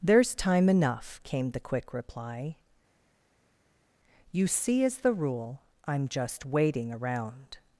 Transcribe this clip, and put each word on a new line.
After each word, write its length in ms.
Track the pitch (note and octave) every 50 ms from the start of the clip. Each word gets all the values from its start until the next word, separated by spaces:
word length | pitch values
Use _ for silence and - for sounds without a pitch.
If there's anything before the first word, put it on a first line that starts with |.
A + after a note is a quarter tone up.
| -
"There's 300 | F3 G#3 A#3 B3+ - -
time 340 | - - F#3+ F3+ F3+ F#3
enough," 540 | F#3+ F#3+ F#3 D#3+ B2+ A#2+ - - - - - -
came 280 | - - C3+ B2+ C3
the 80 | A#2+ B2
quick 340 | - - C#3 B2 - - -
reply. 640 | B2 A#2+ - - A#2+ A#2 A#2 A#2 A#2+ C3 D#3 D#3+ _ _ _ _ _ _ _ _ _ _ _ _ _ _ _ _ _ _ _ _ _ _ _ _ _ _ _ _ _ _ _ _ _ _ -
"You 160 | - F3+ F#3+
see 380 | F3+ - - - - A#3+ B3+ C4
as 140 | C4 B3+
the 160 | - - B3 A#3
rule 480 | F#3 D3+ C#3 B2+ A#2+ A2+ A#2 B2+ - _ _ _ _ _
I'm 220 | - D3 C#3 C#3
just 380 | C3 - C#3 B2 A#2 - - -
waiting 460 | C3+ C3+ D3+ D#3 D#3 C#3 B2+ A#2 A#2
around. 680 | A#2 A2+ B2 B2 B2 A#2+ A2+ A2 A#2+ C3 C3+ _ - - _ _ _